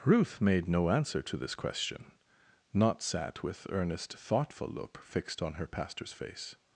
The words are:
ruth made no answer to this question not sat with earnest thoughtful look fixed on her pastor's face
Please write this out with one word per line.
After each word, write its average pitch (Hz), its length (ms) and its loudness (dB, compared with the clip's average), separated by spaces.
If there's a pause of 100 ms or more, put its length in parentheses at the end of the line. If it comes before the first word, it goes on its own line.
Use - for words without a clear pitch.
ruth 208 380 6
made 92 260 4
no 85 220 4
answer 123 320 2
to - 160 -6
this - 160 -6
question - 600 -6 (600)
not 101 300 4
sat - 400 -4
with 78 260 -6
earnest 87 480 -2
thoughtful - 500 -2
look - 360 -10
fixed - 400 -4
on 80 100 -4
her 80 140 -6
pastor's - 460 -8
face - 420 -10 (200)